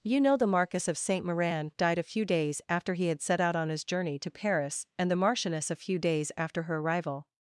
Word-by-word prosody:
"You 245 +5 +2
know 275 0 +6
the 250 -4 +3
Marquis 180 -2 +2
of 170 - -1
Saint 190 -2 0
Méran 170 -3 -1
died 170 -1 +3
a - - 0
few 220 +6 -2
days 155 -7 0
after 175 +2 0
he 180 0 0
had 160 -3 -1
set 180 +3 +1
out 170 -1 +3
on 160 -1 0
his 155 -1 -3
journey 180 -5 -2
to 180 +4 -7
Paris, 150 -3 -1
and 180 0 +1
the - - +4
marchioness 185 - +1
a 170 - -2
few 185 +3 -3
days 155 -3 0
after 165 +1 -3
her 165 -1 -3
arrival?" 155 -3 -2
170 Hz, 240 wpm, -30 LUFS, 155-185 Hz, -, know